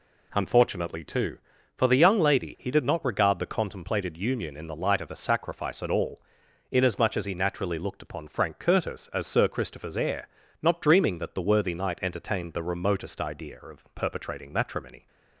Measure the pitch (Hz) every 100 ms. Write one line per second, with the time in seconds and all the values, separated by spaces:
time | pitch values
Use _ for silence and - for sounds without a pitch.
0 | _ _ _ 101 98 120 120 90 85 82
1 | 78 127 95 65 _ _ _ _ 127 127
2 | 170 220 151 143 76 - 127 147 127 165
3 | 131 104 101 95 90 - 107 98 - 107
4 | 90 80 107 131 80 69 80 78 95 98
5 | 80 78 - 117 - - 71 - 85 98
6 | 78 69 _ _ _ _ _ 127 127 107
7 | 110 120 98 90 98 - 92 82 95 -
8 | - 82 78 - 87 - - 185 - 65
9 | - 95 - 123 101 - 104 - 85 90
10 | 147 73 - _ _ _ 156 170 151 180
11 | 143 87 82 - 90 107 90 85 95 87
12 | 92 101 - 98 87 82 82 87 95 98
13 | 78 - 76 73 76 65 78 76 _ -
14 | 95 - - 73 69 90 123 82 65 64
15 | _ _ _ _